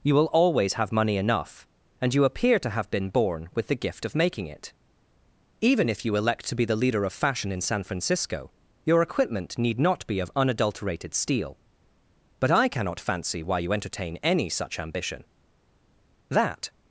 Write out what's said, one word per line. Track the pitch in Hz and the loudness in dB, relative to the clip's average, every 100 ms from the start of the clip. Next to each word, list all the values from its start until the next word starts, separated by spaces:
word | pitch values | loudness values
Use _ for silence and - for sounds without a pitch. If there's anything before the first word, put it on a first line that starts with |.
You | 147 | 4
will | 139 | 4
always | 160 165 180 143 98 | 4 4 4 4 2
have | - 104 | 0 0
money | 110 110 101 | 2 2 2
enough, | 104 107 - - - _ _ _ | 2 0 -2 -14 -20 _ _ _
and | 127 | 0
you | 139 | 4
appear | 135 - 247 233 | 4 4 2 2
to | 117 | 0
have | 107 101 | -4 -2
been | 104 95 | -2 0
born | 127 104 82 82 | 2 2 -2 -4
with | - - | -6 -2
the | 135 | -2
gift | 92 - | -2 -4
of | 110 | -4
making | 151 175 - 80 | 0 0 -2 -10
it. | 71 - _ _ _ _ _ _ _ _ _ | -10 -18 _ _ _ _ _ _ _ _ _
Even | 226 254 131 | 2 2 2
if | 104 | 0
you | 113 | 0
elect | 104 110 - - | 2 0 -2 -4
to | |
be | 117 | -2
the | 113 | 0
leader | 110 127 110 | 2 2 2
of | 98 | -2
fashion | - 147 127 101 | 0 -2 -2 -4
in | 92 | -4
San | 90 104 | -2 -4
Francisco, | 95 90 - 180 - 78 65 _ _ _ | -4 -6 -2 -2 -2 -6 -8 _ _ _
your | - 165 | 2 2
equipment | 165 - 262 107 87 - | 2 0 0 -2 -4 -2
need | 120 113 | 0 2
not | 165 185 - | 2 0 -2
be | 98 | -2
of | 90 | -2
unadulterated | 139 135 113 110 - 98 82 - | 0 0 2 -2 0 -6 -4 -6
steel. | - - 131 71 - _ _ _ _ _ _ _ _ | -6 -2 -2 -2 -10 _ _ _ _ _ _ _ _
But | 127 | 2
I | 180 254 | 4 2
cannot | 127 95 85 | 0 -4 -4
fancy | - 90 - 87 | -4 -4 -4 -6
why | 80 90 | -2 -2
you | 87 | 0
entertain | 104 98 - 87 82 | -2 -4 -6 -6 -4
any | 156 185 90 | 0 0 -2
such | - 82 - | -4 -6 -6
ambition." | 82 90 - - - _ _ _ _ _ _ _ _ _ _ | -6 -6 -6 -10 -14 _ _ _ _ _ _ _ _ _ _
"That | 165 196 82 - _ _ | 0 0 -4 -12 _ _